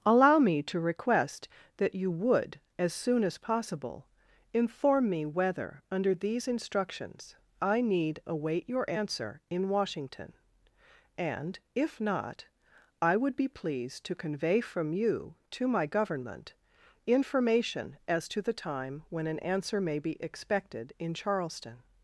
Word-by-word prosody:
Allow 270 +8 +10
me 175 - +5
to 175 - -3
request 170 +8 +1 0.3
that 200 - +1
you 190 0 -1
would, 180 -1 +2 0.2
as 175 -2 +1
soon 245 +2 +2
as 170 -5 0
possible, 230 -1 -4 0.4
inform 235 +2 +4
me 160 -5 -1
whether, 170 -2 -2
under 190 0 +2
these 210 +7 -2
instructions, 215 -5 -4 0.3
I 205 +5 +3
need 170 -9 +1
await 160 +1 -2
your 255 +1 -1
answer 205 -7 -3
in 185 +2 0
Washington; 190 -9 -2 0.9
and, 170 +7 -4 0.2
if 280 -1 -1
not, 205 -5 -3 0.5
I 170 +2 +5
would 265 +4 +1
be 275 0 +1
pleased 140 - -6
to 185 -3 -4
convey 165 +6 +1
from 170 -9 -3
you, 190 -2 0 0.2
to 255 - -2
my 220 -10 +3
government, 160 - -3 0.5
information 240 - +2
as 165 -1 +1
to 210 - -2
the 230 +3 -1
time 140 -4 -6
when 160 -2 -3
an 160 -1 -3
answer 195 +3 -1
may 155 -5 -1
be 160 +1 -4
expected 190 - -4
in 165 -1 -4
Charleston. 170 - -3
190 Hz, 140 wpm, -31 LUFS, 160-225 Hz, 0.9 s, Allow